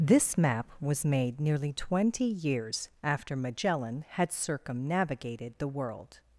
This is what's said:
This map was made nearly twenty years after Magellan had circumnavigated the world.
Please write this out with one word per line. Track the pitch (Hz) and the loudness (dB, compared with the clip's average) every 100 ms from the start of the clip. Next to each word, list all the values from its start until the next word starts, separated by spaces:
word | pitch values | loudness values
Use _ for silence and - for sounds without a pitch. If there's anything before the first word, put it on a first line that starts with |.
This | 151 277 - | 8 6 6
map | - 156 113 - - | 4 4 2 -4 -6
was | 143 143 | -2 0
made | 151 139 123 127 | 2 2 0 0
nearly | 151 147 147 | 0 0 -2
twenty | 143 - 185 220 - | -6 -2 2 2 2
years | 247 202 156 127 110 - - _ | -2 0 0 0 -2 -6 -8 _
after | 147 147 - 139 | -2 -2 -2 -4
Magellan | 127 117 202 160 117 127 - | -4 0 0 0 -2 -6 -6
had | - 175 | -2 -2
circumnavigated | - - 147 - 123 139 180 170 131 120 117 117 - | 0 -4 -4 -4 -4 0 0 0 -2 -6 -8 -10 -6
the | 143 | -4
world. | 139 127 101 - - _ | -2 -4 -6 -14 -20 _